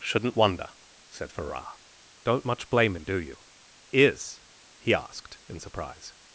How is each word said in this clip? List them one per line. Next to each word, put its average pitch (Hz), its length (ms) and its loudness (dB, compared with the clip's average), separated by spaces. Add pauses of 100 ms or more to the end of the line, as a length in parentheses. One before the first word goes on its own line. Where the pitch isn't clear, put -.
"Shouldn't 117 320 -2
wonder," 95 360 2 (400)
said - 200 -12
Farrar. 69 460 -8 (460)
"Don't 123 200 0
much - 280 -4
blame 113 240 4
him, 80 100 -8
do 95 180 -4
you? 71 220 -8 (520)
Is?" - 500 4 (360)
he 113 160 2
asked, - 440 -6 (100)
in 82 100 -12
surprise. - 540 -12 (220)